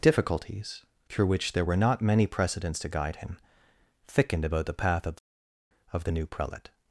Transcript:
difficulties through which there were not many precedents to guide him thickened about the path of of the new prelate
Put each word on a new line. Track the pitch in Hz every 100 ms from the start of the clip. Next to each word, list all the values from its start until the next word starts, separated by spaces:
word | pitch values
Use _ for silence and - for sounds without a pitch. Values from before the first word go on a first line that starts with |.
difficulties | 156 127 - 82 - 101 104 - _ _ _
through | - 95
which | 95 -
there | 90
were | 85 90
not | 113 131
many | 107 107 104
precedents | - 92 - 87 78
to | -
guide | 80 73 -
him | - 90 _ _ _ _ _ _ -
thickened | - 135 82
about | 78 80 80
the |
path | 78 92 85 87
of | 80 _ _ _ _ _ _ _
of | 87
the | 82
new | 82 78
prelate | - 71 - - _ _